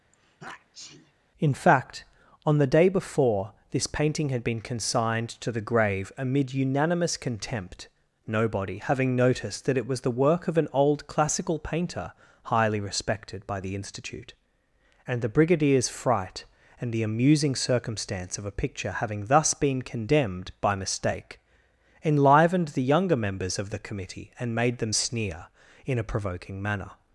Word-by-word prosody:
In 150 -4 +3
fact, - - +3 0.4
on 150 -1 +4
the 145 - +5
day 160 +7 +7
before, 140 - 0 0.2
this - - +1
painting 150 -1 -1
had 125 -3 -3
been 115 -2 -3
consigned 115 0 -1
to 110 +3 -6
the 115 -2 -5
grave 105 -3 0
amid 135 0 -1
unanimous 150 +6 +1
contempt, 115 - -8 0.4
nobody 105 -4 -2
having 130 +2 0
noticed 120 -5 +1
that 140 -2 +2
it 120 - -2
was 130 -2 -3
the 135 - 0
work 145 +9 +2
of 170 -2 -1
an 155 -2 +3
old 145 +2 +2
classical 155 +2 0
painter 160 +3 -5 0.3
highly 110 -2 +2
respected 100 0 -5
by 100 -1 -5
the 95 0 -7
Institute; 100 0 -11 0.7
and 125 -1 -3
the 120 - -1
brigadier's 150 -1 +4
fright, 100 -8 -2 0.4
and 120 -2 -5
the 115 0 -1
amusing 135 +6 +3
circumstance 110 -7 -2
of 105 - -10
a - - -6
picture - - -5
having 105 -3 -5
thus 155 +6 +5
been 135 -3 -1
condemned 110 -7 -1
by 100 - +2
mistake, 95 0 -4 0.6
enlivened 155 +4 +6
the 140 -2 -2
younger 160 +5 +3
members 95 -4 -3
of 100 -1 -5
the 105 - -7
committee 100 0 -11
and 120 -2 -4
made 120 +1 0
them 110 -2 -2
sneer 110 -1 -1 0.4
in 130 -4 -1
a 115 - -2
provoking 100 -3 -7
manner. 105 -2 -4
120 Hz, 150 wpm, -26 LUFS, 105-145 Hz, 0.7 s, day